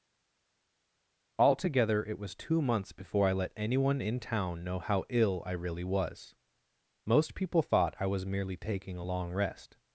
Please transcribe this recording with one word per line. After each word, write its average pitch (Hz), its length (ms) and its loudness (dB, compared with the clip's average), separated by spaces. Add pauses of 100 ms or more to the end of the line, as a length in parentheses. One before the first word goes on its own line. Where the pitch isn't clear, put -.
(1400)
Altogether 123 640 2
it 104 140 -6
was 98 160 -8
two 165 260 -2
months 117 300 0
before 98 360 0
I 95 60 4
let 95 240 -2
anyone 135 440 0
in 110 180 -2
town 90 440 -2
know 90 160 -2
how 98 300 0
ill 104 360 2
I 92 80 -4
really 87 300 -4
was; 92 520 -2 (720)
most 123 260 4
people 175 300 0
thought 90 360 2
I 98 60 -2
was 98 180 0
merely 95 320 -2
taking 95 420 -6
a 90 80 -6
long 90 280 -2
rest. - 460 -4 (180)